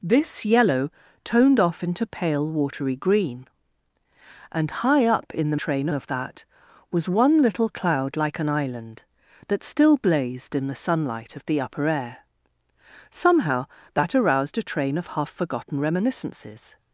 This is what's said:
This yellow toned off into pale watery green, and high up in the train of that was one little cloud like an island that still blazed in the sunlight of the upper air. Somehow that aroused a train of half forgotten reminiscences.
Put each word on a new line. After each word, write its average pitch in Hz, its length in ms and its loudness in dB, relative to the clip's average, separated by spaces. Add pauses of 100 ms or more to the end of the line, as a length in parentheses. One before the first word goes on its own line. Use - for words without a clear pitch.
This 233 420 0
yellow 196 440 4 (340)
toned 254 360 4
off 175 240 0
into 175 240 -4
pale 151 400 -2
watery 139 480 -2
green, 143 520 -2 (1040)
and 156 200 0
high 269 340 2
up - 260 0
in 151 200 -2
the 147 100 0
train 143 380 -2
of 139 140 -6
that 131 380 -8 (440)
was 170 180 -2
one 269 360 4
little 226 260 0
cloud 135 480 -2
like 151 220 -2
an 151 100 -2
island 123 540 -6 (460)
that 202 120 0
still 302 360 4
blazed 135 580 -2
in 135 100 0
the 139 160 -6
sunlight 143 540 -2
of 143 100 -16
the 151 160 0
upper 147 260 -4
air. 127 380 -4 (840)
Somehow 185 560 2 (260)
that 170 220 -2
aroused 147 420 2
a 156 60 -4
train 139 340 -2
of - 160 -8
half 147 160 -2
forgotten 139 500 -6
reminiscences. 160 960 -6 (180)